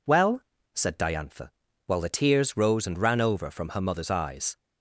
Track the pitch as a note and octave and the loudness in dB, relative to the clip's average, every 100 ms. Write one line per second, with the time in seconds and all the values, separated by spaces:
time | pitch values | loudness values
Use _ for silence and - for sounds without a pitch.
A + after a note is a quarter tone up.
0 | - D#3+ G3 B3+ _ _ _ - F2+ D#2 | 4 4 4 0 _ _ _ -4 -4 -2
1 | E2 D#2+ D2+ - B1 _ _ _ - F2+ | -2 -2 -6 -12 -16 _ _ _ -2 -2
2 | E2 - C#3+ C#3 C#3 - G#2+ A2 G#2 E2+ | -2 0 4 4 2 2 2 2 -2 0
3 | A2+ A#2+ A2+ G2 D2 - E2+ G#2 F#2 E2+ | 0 2 2 0 -4 -8 -6 -2 -2 -2
4 | D#2+ F2+ D2 C2+ - - _ _ | -2 -2 -4 -6 -10 -10 _ _